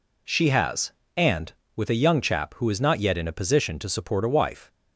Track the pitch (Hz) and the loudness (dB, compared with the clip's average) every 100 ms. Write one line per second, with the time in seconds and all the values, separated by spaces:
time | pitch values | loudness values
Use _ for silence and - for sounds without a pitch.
0 | _ _ - - 160 131 69 - - _ | _ _ -6 0 2 2 0 -4 -8 _
1 | _ - 170 82 82 _ _ - 104 117 | _ 0 0 0 -6 _ _ -6 -2 2
2 | 151 156 - 82 73 - 117 104 143 127 | 4 2 0 -2 -2 -4 -2 0 0 2
3 | 101 85 82 - 92 143 - 80 95 - | 0 0 -2 -4 0 2 0 -6 -6 -6
4 | - 101 113 143 76 - - _ _ | -2 -2 0 0 0 -4 -20 _ _